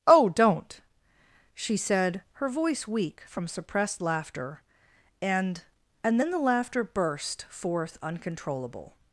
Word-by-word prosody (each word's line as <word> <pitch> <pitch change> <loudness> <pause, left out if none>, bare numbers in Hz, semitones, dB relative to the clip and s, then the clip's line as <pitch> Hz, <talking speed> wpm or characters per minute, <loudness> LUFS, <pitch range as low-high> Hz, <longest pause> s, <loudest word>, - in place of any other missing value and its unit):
"Oh, 315 -8 +11
don't!" 220 +5 +4 0.7
she 215 - -1
said, 190 -1 +1
her 275 -1 -2
voice 315 -2 -1
weak 210 -7 -3
from 175 -3 -6
suppressed 200 +5 -2
laughter, 155 -5 -4 0.6
and 185 -2 0 0.4
and 230 +2 +4
then 290 +7 +2
the 360 - 0
laughter 245 -2 +2
burst 170 -9 -2
forth 170 -4 -4
uncontrollable. 155 -6 -7
190 Hz, 120 wpm, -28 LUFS, 165-230 Hz, 0.7 s, Oh